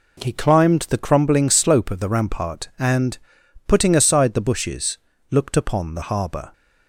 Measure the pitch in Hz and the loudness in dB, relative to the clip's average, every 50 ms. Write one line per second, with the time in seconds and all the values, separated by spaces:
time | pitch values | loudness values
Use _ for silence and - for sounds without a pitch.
0 | _ _ _ - - 127 117 - - 143 156 160 165 170 170 151 - - - - | _ _ _ -8 -8 -8 -6 -2 2 4 4 6 6 4 2 0 0 -4 -4 -4
1 | - - 147 143 147 143 147 143 143 135 - - - 165 156 123 - - 104 90 | 0 2 2 2 4 2 2 2 2 2 0 0 2 2 2 2 2 -2 -6 -6
2 | 101 98 110 113 110 95 - - 90 82 80 - - - _ - 131 127 131 127 | -4 -4 -2 -2 -2 -2 -4 -6 -6 -8 -8 -12 -16 -18 _ -4 -2 0 0 0
3 | 127 123 - - - _ _ _ _ _ _ - _ - 202 196 - 185 170 147 | -2 -4 -6 -8 -20 _ _ _ _ _ _ -16 _ 0 2 2 4 4 4 4
4 | - - 165 147 135 123 104 123 101 110 120 - - 90 69 62 - - - _ | 4 4 4 2 2 2 0 -2 -2 -2 -4 -4 -6 -8 -8 -8 -8 -10 -10 _
5 | _ _ _ _ _ _ 127 139 - - - - - - - 101 85 80 80 82 | _ _ _ _ _ _ -2 -2 0 0 -2 -2 -2 0 -4 -4 -4 -6 -8 -10
6 | 78 - 110 101 98 82 - 73 - - _ _ _ _ _ _ _ | -6 -4 -4 -4 -4 -4 -8 -12 -12 -14 _ _ _ _ _ _ _